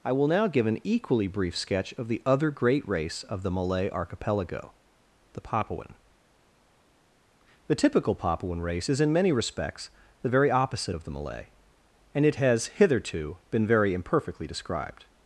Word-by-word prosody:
I - - -2
will 140 +3 +3
now 185 +8 +4
give 130 - +2
an 110 0 0
equally 200 - +1
brief 90 -2 -3
sketch 95 -1 -2
of 130 -3 -8
the 115 -2 -3
other 135 +4 +4
great 135 -3 +1
race 80 -5 -3
of 95 - -8
the 95 -2 -3
Malay 95 +1 -1
Archipelago, 100 -5 -5 0.6
the - - -12
Papuan. - - -5 1.7
The - - +3
typical - - +3
Papuan 85 0 -3
race 85 0 -3
is 140 +1 +2
in 150 0 +4
many 175 +1 +4
respects 110 -4 -3 0.3
the 130 - -1
very 135 +3 +5
opposite 130 -8 0
of 80 -1 -9
the - - -10
Malay, 70 -3 -10 0.6
and 145 +1 +4
it 150 - +4
has 120 -4 +3
hitherto 85 - +1
been 110 -2 +1
very 105 -4 +4
imperfectly 90 -1 -2
described. - - -7
110 Hz, 160 wpm, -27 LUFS, 90-140 Hz, 1.7 s, very